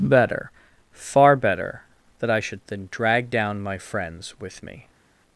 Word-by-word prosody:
Better, -, -, +3 dB, 0.5 s
far 140 Hz, +1 st, +6 dB
better, 135 Hz, -, -2 dB, 0.4 s
that 115 Hz, -, -1 dB
I 110 Hz, -, +2 dB
should 105 Hz, -1 st, -9 dB
than 100 Hz, -3 st, -11 dB
drag 120 Hz, +1 st, 0 dB
down 105 Hz, -3 st, -1 dB
my 100 Hz, -1 st, -7 dB
friends 90 Hz, -3 st, -9 dB
with -, -, -14 dB
me." -, -, -18 dB
110 Hz, 145 wpm, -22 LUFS, 100-120 Hz, 0.5 s, far